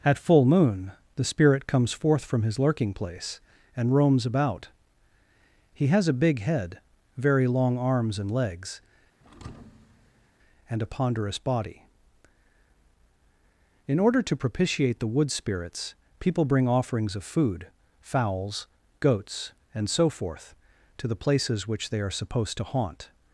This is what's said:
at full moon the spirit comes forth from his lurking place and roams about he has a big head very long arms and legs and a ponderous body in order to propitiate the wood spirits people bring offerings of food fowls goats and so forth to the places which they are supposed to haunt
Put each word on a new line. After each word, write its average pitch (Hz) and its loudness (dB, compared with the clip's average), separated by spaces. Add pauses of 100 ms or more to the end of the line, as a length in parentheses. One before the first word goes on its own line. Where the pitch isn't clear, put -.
at 143 4
full 156 6
moon 117 2 (240)
the 135 -4
spirit 139 2
comes 123 2
forth 151 0
from 120 -2
his 107 -2
lurking 135 0
place - -10 (380)
and 123 2
roams 139 4
about 123 -2 (1040)
he 143 0
has 185 4
a 151 2
big 131 2
head 104 -4 (380)
very 131 2
long 123 2
arms 123 0
and 101 -4
legs 101 -4 (1900)
and 113 -4
a 110 -4
ponderous 113 -2
body 113 -4 (2000)
in 139 0
order 233 4
to - -2
propitiate 135 -2
the 120 -4
wood 135 0
spirits - -8 (240)
people 180 0
bring 131 2
offerings 120 0
of 98 -8
food 107 -2 (340)
fowls 101 -4 (320)
goats - 0 (200)
and 107 -4
so 165 2
forth - -8 (440)
to - -8
the 113 -2
places 120 0
which 110 -6
they 110 -2
are 98 -2
supposed - -4
to - -6
haunt 107 -4 (240)